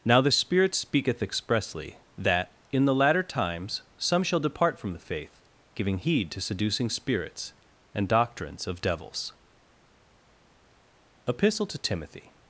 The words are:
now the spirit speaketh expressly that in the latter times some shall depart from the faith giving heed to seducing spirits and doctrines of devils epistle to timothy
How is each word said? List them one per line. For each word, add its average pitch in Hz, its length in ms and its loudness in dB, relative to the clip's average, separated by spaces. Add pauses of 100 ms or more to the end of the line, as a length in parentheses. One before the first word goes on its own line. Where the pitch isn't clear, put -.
now 120 160 8
the 135 120 4
spirit 185 420 2
speaketh - 480 0
expressly - 760 -4 (200)
that 92 400 2 (140)
in 135 140 4
the 135 100 4
latter 147 260 4
times 95 640 -4 (140)
some 180 260 0
shall 175 160 0
depart 151 400 0
from 92 160 -4
the 82 60 -8
faith - 440 -8 (320)
giving 98 240 0
heed 120 360 0
to 98 80 -8
seducing 104 500 -2
spirits - 640 -6 (400)
and 101 140 0
doctrines 110 580 0
of 90 160 -6
devils - 500 -4 (1900)
epistle 202 400 0
to - 120 -12
timothy - 580 -6 (140)